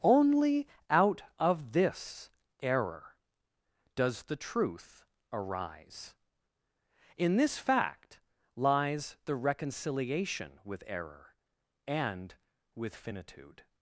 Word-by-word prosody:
Only 290 Hz, +3 st, +6 dB, 0.2 s
out 195 Hz, 0 st, +6 dB, 0.2 s
of 160 Hz, -8 st, +1 dB
this 180 Hz, +1 st, 0 dB, 0.3 s
error 130 Hz, -3 st, -1 dB, 0.8 s
does 125 Hz, -4 st, 0 dB
the -, -, -5 dB
truth -, -, -4 dB, 0.3 s
arise. 95 Hz, -6 st, -8 dB, 1.0 s
In 175 Hz, +2 st, +3 dB
this 290 Hz, +4 st, +4 dB
fact 260 Hz, -2 st, 0 dB, 0.4 s
lies 140 Hz, +2 st, +1 dB
the 145 Hz, -, -1 dB
reconciliation 140 Hz, -, -3 dB
with 100 Hz, -3 st, -10 dB
error 75 Hz, -5 st, -9 dB, 0.5 s
and 110 Hz, -, -3 dB, 0.4 s
with 115 Hz, -1 st, -6 dB
finitude. 100 Hz, -6 st, -14 dB
140 Hz, 85 wpm, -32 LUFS, -, 1.0 s, Only